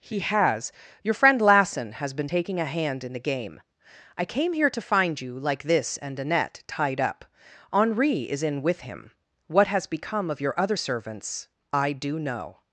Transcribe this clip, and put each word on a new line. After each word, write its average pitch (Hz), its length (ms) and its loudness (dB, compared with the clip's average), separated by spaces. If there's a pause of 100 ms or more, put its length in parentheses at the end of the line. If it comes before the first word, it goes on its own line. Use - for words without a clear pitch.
"He 214 180 -6
has. 151 520 2 (320)
Your 214 100 0
friend 269 260 6
Lassen 202 540 6
has 143 200 -4
been 143 140 -4
taking 175 340 -2
a 170 60 0
hand 143 400 -4
in 127 80 -8
the 127 60 -8
game. 120 420 -6 (560)
I 180 80 -2
came 320 280 -2
here 311 180 2
to - 100 -6
find 185 400 0
you 127 180 -8
like 139 260 -2
this 147 340 2
and 139 200 -8
Annette 143 480 -2
tied 135 340 -2
up. 127 240 -2 (480)
Henri 220 580 2
is 139 120 -2
in 143 200 -2
with 170 180 0
him. 85 300 -14 (380)
What 190 180 4
has 190 220 -2
become 180 440 -4
of 143 80 -4
your 139 200 -2
other 190 180 0
servants - 720 -6 (240)
I 143 200 2
do 143 260 -4
know." 113 400 -6 (140)